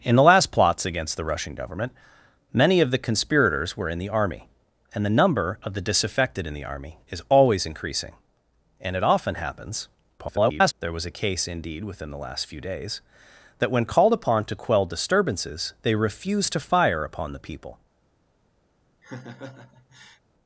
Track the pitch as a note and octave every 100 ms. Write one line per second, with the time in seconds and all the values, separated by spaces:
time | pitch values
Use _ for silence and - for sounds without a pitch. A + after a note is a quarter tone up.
0 | B2 A#2+ D3+ F#3+ - - F2+ E2+ F#2+ E2+
1 | D#2+ - D#2 D2+ - C2+ B1+ E2+ B2+ -
2 | - _ _ _ _ A2 D#3 F#3 C#3 B2+
3 | - A2 - D3+ A2 C#2+ E2+ - F2 E2+
4 | G2 G#2+ G2+ B1 - _ _ _ _ A2
5 | G#2 A2+ F#3+ A#2+ E2+ G#2+ A2 G2 F#2 -
6 | G#2+ - C3 - D#2 D2 C2+ C#2+ C#2+ -
7 | _ F2 - C#3 C3+ G2 - D#2 F2 -
8 | - - _ _ _ _ _ _ F#2 F#2
9 | A2 F#3+ - - D2+ C2 A#1 A2+ - _
10 | _ _ - - A2+ D2+ F#3+ - E2+ E2
11 | E2+ - G#2+ F2+ - E2+ D#2+ D#2 G#2 F2+
12 | D#2 C#2+ C2 - - D2+ F2+ F2+ F#2+ -
13 | _ _ - - - _ A#2 B2 A#2 -
14 | G3+ A3+ - A2 G2+ G#2 - G#2+ F#2 -
15 | - F#3+ F3+ F#2+ - D#2 - - A#2+ G#2+
16 | G#2+ - F#3+ G#3 - D#3+ - F3+ D3 D#2+
17 | C#2+ - D2+ C#2 - D2 - A#1 _ _
18 | _ _ _ _ _ _ _ _ _ _
19 | - B2+ A#2+ A#2+ C3 B2+ A#2+ _ _ -
20 | - _ _ _